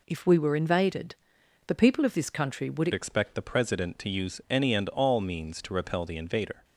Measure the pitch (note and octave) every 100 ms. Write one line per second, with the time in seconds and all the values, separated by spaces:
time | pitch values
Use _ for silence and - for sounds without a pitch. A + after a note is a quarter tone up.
0 | _ D#3+ - F3 D3 D3 D#3+ F3 F#3+ -
1 | E3+ - _ _ _ _ - F3 A#3+ C4
2 | C4+ - C#3+ - C#3 - C3+ C3+ D#3+ F#2+
3 | - G#2+ G#2 - - B2+ A#2+ F#2 F2+ -
4 | G#2 F#2+ F#2 - - C3 C3+ G#2 F#2+ -
5 | C3+ A#2+ F#2+ E2+ D#2 D#2 - F#2 - F#2
6 | E2+ E2 E2+ A2+ G2+ - _